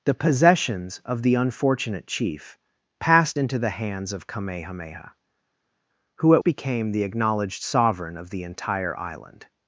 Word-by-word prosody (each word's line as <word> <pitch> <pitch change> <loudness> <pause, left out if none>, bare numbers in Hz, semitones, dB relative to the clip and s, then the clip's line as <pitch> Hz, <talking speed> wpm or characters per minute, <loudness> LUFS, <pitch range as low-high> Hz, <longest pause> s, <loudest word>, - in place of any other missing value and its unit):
The 140 - +2
possessions 135 - +3
of 125 -1 -4
the 125 0 +4
unfortunate 125 - -1
chief 75 - -5 0.4
passed 165 -2 +5
into 135 -2 -1
the 115 -4 -2
hands 100 -3 -6
of 95 -6 -10
Kamehameha, 90 -4 -9 1.0
who 160 0 +6
at - - +4
became 125 -9 -1
the 105 0 -1
acknowledged 105 -1 -2
sovereign 95 - +1
of 85 +1 -13
the 90 -2 -7
entire 90 +1 -4
island. - - -12
110 Hz, 135 wpm, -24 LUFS, 95-130 Hz, 1.0 s, who